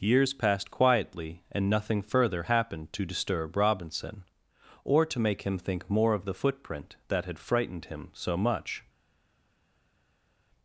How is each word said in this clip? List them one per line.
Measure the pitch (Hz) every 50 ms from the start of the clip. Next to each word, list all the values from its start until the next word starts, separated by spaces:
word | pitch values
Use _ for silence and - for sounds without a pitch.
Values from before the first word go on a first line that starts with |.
Years | 92 104 120 131 139 131 -
passed | - - 104 101 98 - -
quietly, | - - 131 127 127 110 92 - - 87 82 80 82 85 _ _
and | - 104 98 98
nothing | 107 107 104 - 110 104
further | 95 - - 127 123 107 90 85 85
happened | - 120 117 113 - - 80 78 - -
to | - 98
disturb | 85 92 - - - 95 82 80 80 82
Robinson, | 101 104 107 110 95 85 80 - - - - - 98 - _ _ _ _ _ _ _ _ - - - _
or | - 135 156 160
to | 160 - 123
make | 110 110 101 -
him | - 101 98 92
think | - - 92 87 - -
more | 101 110 110 113 110
of | 98 92
the | 98 92
footprint | - - 139 135 _ _ - 80 73 71 - - _ _
that | _ 101 90 82
had | 92 85 -
frightened | - - 120 120 120 - 90 85 82
him | - - 76 73 80
so | - - - 90 87
much. | 90 104 120 110 80 - - - - - _ _ _ _ _ _ _ _ _ _ _ _ _ _ _ _ _ _ _ _ _ _ _ _ _ _ _ _ _ _ _ _ _ _ _